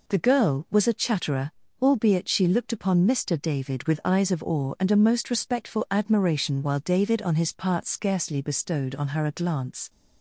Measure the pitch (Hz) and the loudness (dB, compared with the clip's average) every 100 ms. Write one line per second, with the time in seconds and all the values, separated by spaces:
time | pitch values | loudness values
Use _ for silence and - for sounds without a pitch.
0 | _ 185 247 277 185 135 - 208 214 - | _ 0 4 4 4 0 0 2 2 -2
1 | - 202 - 135 139 _ - _ 269 269 | -2 -2 0 -2 -4 _ -20 _ 2 4
2 | 220 185 - - 175 196 - 220 190 175 | 2 2 0 0 2 2 -2 -4 2 4
3 | 185 262 - 151 165 143 135 131 - 156 | 4 2 -2 -4 -2 -4 -4 -4 -2 -2
4 | - 190 196 170 - 156 135 - 190 208 | 2 0 0 -2 -2 -2 -2 -2 2 4
5 | 214 233 - 240 - 240 - 220 - 202 | 4 2 -2 -6 -4 -6 -4 -6 -2 -2
6 | 214 214 185 151 - 139 143 143 - 180 | 2 2 2 0 -2 -2 -2 -4 0 0
7 | 202 226 180 160 165 - 185 175 - - | 2 0 0 0 -2 -4 -2 -2 -4 -4
8 | 196 190 - 143 139 143 - 156 131 143 | -2 -2 -2 -4 -4 -6 -4 -2 -2 -4
9 | 143 151 151 147 175 147 127 - - _ | -4 -2 -4 -2 -2 -2 -4 -10 -16 _
10 | _ _ | _ _